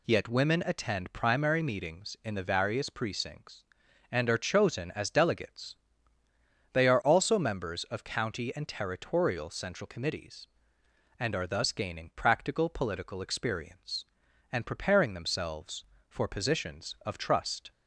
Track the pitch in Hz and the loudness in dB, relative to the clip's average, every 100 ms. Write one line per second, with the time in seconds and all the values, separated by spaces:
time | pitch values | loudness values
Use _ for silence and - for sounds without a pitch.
0 | - 107 107 120 147 165 175 - - 101 | 4 2 4 2 4 2 0 -4 -2 -4
1 | 90 - 117 127 151 160 156 98 85 82 | -4 -2 2 2 2 0 0 -4 -6 -10
2 | 104 - 113 101 92 95 98 120 139 - | -14 -10 -6 -4 2 2 4 0 -4 -4
3 | 113 90 - - - - _ _ _ _ | -4 -4 -8 -8 -20 -20 _ _ _ _
4 | _ 120 120 117 - 202 202 - 87 104 | _ 0 2 0 4 4 4 2 -6 -4
5 | 101 139 165 110 - - - - _ _ | 0 4 4 2 -6 -14 -18 -18 _ _
6 | _ _ _ _ _ _ _ 131 127 127 | _ _ _ _ _ _ _ 4 6 6
7 | 135 175 - 220 135 95 87 87 - 110 | 8 6 6 2 2 -2 -6 -6 -8 -10
8 | - - 110 117 120 143 151 - 98 92 | -4 -4 -2 -4 -6 -6 -8 -6 -4 -4
9 | - 170 175 85 76 - 110 101 101 - | -2 0 2 -2 -6 -8 -10 -10 -12 -6
10 | 139 101 - - - _ _ _ _ _ | -6 -6 -12 -20 -20 _ _ _ _ _
11 | _ _ 120 98 90 98 123 - 95 82 | _ _ -2 -2 0 0 0 -2 -6 -6
12 | 82 - 120 110 - 151 165 - 117 90 | -14 0 2 4 0 0 0 0 -2 -2
13 | - 95 92 - 127 90 80 - - - | -6 -8 -6 -4 -2 -4 -6 -18 -8 -8
14 | - _ _ _ _ 123 - 139 - 202 | -8 _ _ _ _ -6 -4 -4 4 4
15 | 135 90 82 - 82 78 - - - _ | 4 -2 -4 -2 -4 -6 -10 -14 -14 _
16 | _ - 110 104 95 160 - 76 - - | _ -4 -2 0 0 0 -2 -10 -14 -8
17 | - - - 135 - - - _ | -8 -8 0 2 2 -10 -12 _